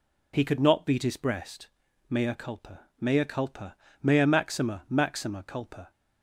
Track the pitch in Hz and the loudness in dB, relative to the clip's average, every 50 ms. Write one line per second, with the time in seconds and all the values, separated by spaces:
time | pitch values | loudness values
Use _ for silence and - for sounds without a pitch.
0 | _ _ _ _ _ _ - 147 139 - 147 123 135 151 156 - - - 135 123 | _ _ _ _ _ _ 0 0 0 2 2 4 6 6 6 4 2 0 0 0
1 | - 123 - - - 131 110 90 - - - - - _ _ _ _ _ _ _ | 0 -2 -4 -2 -4 -4 -4 -4 -8 -14 -18 -18 -20 _ _ _ _ _ _ _
2 | _ _ 123 120 120 120 113 - - 123 113 - - - 98 - - _ _ _ | _ _ -2 -2 -2 -2 -4 -6 -8 -10 -12 -12 -14 -20 -20 -20 -20 _ _ _
3 | 117 123 135 147 147 143 - 139 135 131 _ - 107 92 - _ _ - _ _ | -2 2 2 2 0 0 -4 -4 -6 -6 _ -14 -14 -14 -16 _ _ -20 _ _
4 | - 135 143 147 143 147 151 156 - - - - 135 117 104 87 - _ 127 139 | 2 4 6 6 6 6 4 2 0 -2 -4 -2 -2 -2 -4 -8 -10 _ 0 0
5 | 147 - - - - 113 101 95 92 - - 127 117 _ - - 90 - _ _ | 0 0 -4 -8 -8 -6 -8 -8 -12 -10 -10 -10 -10 _ -16 -18 -18 -20 _ _
6 | _ _ _ _ | _ _ _ _